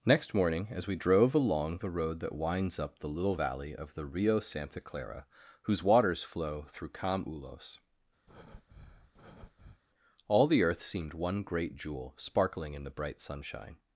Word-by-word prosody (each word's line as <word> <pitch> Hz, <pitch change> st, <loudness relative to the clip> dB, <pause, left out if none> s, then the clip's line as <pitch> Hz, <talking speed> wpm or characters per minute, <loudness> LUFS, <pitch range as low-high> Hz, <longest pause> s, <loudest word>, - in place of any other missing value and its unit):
Next 150 Hz, +4 st, +5 dB
morning 90 Hz, 0 st, +2 dB
as 90 Hz, -1 st, -6 dB
we 100 Hz, -, -1 dB
drove 95 Hz, -, +6 dB
along 80 Hz, -, +2 dB
the 100 Hz, +1 st, -5 dB
road 80 Hz, -2 st, -3 dB
that -, -, -5 dB
winds 85 Hz, +3 st, -1 dB
up 75 Hz, -1 st, -5 dB
the 75 Hz, -, -7 dB
little 90 Hz, +6 st, 0 dB
valley 75 Hz, -3 st, -3 dB
of 75 Hz, 0 st, -12 dB
the 80 Hz, -, -7 dB
Rio 105 Hz, +10 st, +2 dB
Santa 75 Hz, -9 st, -4 dB
Clara, -, -, -10 dB, 0.4 s
whose 100 Hz, -5 st, +1 dB
waters 95 Hz, -4 st, +6 dB
flow 75 Hz, -2 st, -5 dB
through -, -, -11 dB
Cam 95 Hz, -1 st, -2 dB
ulos, 70 Hz, -4 st, -6 dB, 2.5 s
all -, -, +7 dB
the -, -, +6 dB
earth -, -, +2 dB
seemed 75 Hz, -3 st, -2 dB
one 90 Hz, +5 st, -2 dB
great 85 Hz, -2 st, -3 dB
jewel 65 Hz, -4 st, -9 dB
sparkling 75 Hz, -2 st, 0 dB
in 70 Hz, -1 st, -10 dB
the 70 Hz, -, -9 dB
bright -, -, -7 dB
sunshine. 70 Hz, 0 st, -8 dB
85 Hz, 160 wpm, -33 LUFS, 75-95 Hz, 2.5 s, all